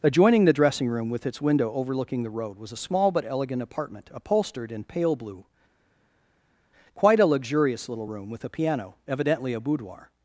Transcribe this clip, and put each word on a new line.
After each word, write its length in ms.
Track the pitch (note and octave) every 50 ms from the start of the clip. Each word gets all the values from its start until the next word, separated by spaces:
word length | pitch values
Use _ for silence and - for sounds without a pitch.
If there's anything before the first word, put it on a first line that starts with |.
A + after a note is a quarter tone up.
| -
Adjoining 420 | D3+ C#3 D#3+ F#3+ A3+ A#3 A3 G3
the 80 | E3+ C#3+
dressing 340 | C#3 D3 C#3+ - - C3+
room, 240 | A#2+ A#2 A#2 A2+ A2+
with 160 | A#2+ A#2 -
its 160 | - - - C#3+
window 280 | D3 D3 C#3+ A#2+ A2+ A2+
overlooking 500 | C3+ C3 B2+ C3+ C3 C3 - C3+ B2 A#2
the 80 | A2
road, 260 | G#2+ A2+ A2+ G#2+ G2
was 140 | G2+ A2 G#2+
a 60 | A#2+
small 340 | - - - F3+ F#3 G3 G3
but 120 | F3+ E3+ A2+
elegant 380 | A2 C3+ C3+ C#3 B2+ C3 B2+
apartment 480 | A#2+ - - - D3 - G#2 G#2 _ -
upholstered 600 | - - _ - G#3 G#3+ G3+ - - C3 A#2 A2+
in 120 | A2+ G#2+ G#2
pale 320 | - - F3 E3+ E3 D3+
blue, 300 | A#2+ A#2 G#2 G2 F#2 G2 _ _ _ _ _ _ _ _ _ _ _ _ _ _ _ _ _ _ _ _ _ _ _ _ _ _ _ _ _ _
quite 260 | - - G#3 A3 G#3+
a 40 | G#3
luxurious 640 | E3 D3 C3+ B2+ A2+ C#3+ D3+ D3+ C3+ A#2+ A2 -
little 220 | - A#2+ A2+ A2
room 200 | A2 G#2+ G#2 G2
with 160 | G#2 A#2 A2+ -
a 60 | B2+
piano; 460 | - - D#3+ D#3+ D#3 B2 G2+ F#2 - _ _
evidently 480 | - C3+ C3+ C#3 C#3+ D#3+ D3 C3 B2+ A#2+
a 60 | A2+
boudoir. 500 | A2+ C#3 D3+ C#3+ A2 F#2 F2 - - _ _ _